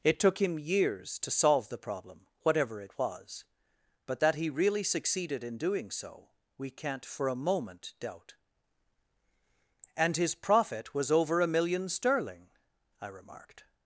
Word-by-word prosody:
It 155 - +4
took 195 0 +4
him 175 -5 +1
years 180 +6 -1
to - - -3
solve 145 -8 +4
the - - -8
problem, - - -11
whatever 145 -10 +1
it 100 - -17
was; - - -6 0.6
but 130 -1 -5
that 155 0 +5
he 160 +1 -2
really 205 +8 +1
succeeded 170 -8 0
in 120 -1 -8
doing 170 - -2
so - - -9 0.3
we 135 0 -8
can't 135 -2 -7
for 135 +1 -4
a 130 - -1
moment 135 - -3
doubt." - - -11 1.6
"And 160 0 +2
his 170 -1 +1
profit 205 - +2
was 140 0 -1
over 165 +2 +4
a 175 - +4
million 170 +3 0
sterling," 180 - 0 0.5
I - - -9
remarked. - - -18
160 Hz, 150 wpm, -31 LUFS, 135-180 Hz, 1.6 s, that